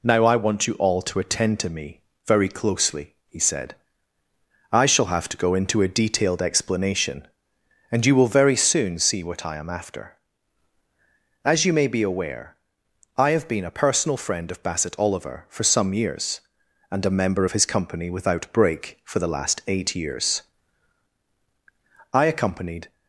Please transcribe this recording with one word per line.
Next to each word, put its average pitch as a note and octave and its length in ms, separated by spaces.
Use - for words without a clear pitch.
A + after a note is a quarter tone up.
"Now A2+ 220
I A#2 100
want G#2+ 300
you A#2 140
all F#2 240
to - 160
attend A2 400
to F#2 100
me, D#2 320
very G2+ 220
closely," - 640
he - 100
said. C#2 380
"I B2 160
shall B2+ 200
have F2 220
to - 80
go F2+ 160
into F#2+ 300
a F#2 100
detailed G#2 480
explanation, F2+ 840
and A#2 140
you C3+ 100
will B2+ 240
very C#3 160
soon G2+ 420
see F2+ 260
what E2+ 220
I D#2 120
am D#2 120
after. E2+ 460
As D#3 200
you F3+ 80
may D3 140
be A#2 140
aware, F2+ 560
I C#3 140
have D#3+ 160
been G#2 180
a E2+ 120
personal C#3 400
friend E2+ 320
of F2+ 140
Bassett F2 340
Oliver F#2+ 520
for - 140
some G2 300
years, - 480
and G2 160
a F#2+ 140
member F#2+ 260
of F#2 80
his - 140
company F2 440
without F2+ 440
break F2 500
for - 160
the E2+ 140
last C#2 340
eight F#2+ 280
years. C#2+ 480
I C#3 120
accompanied F#2 640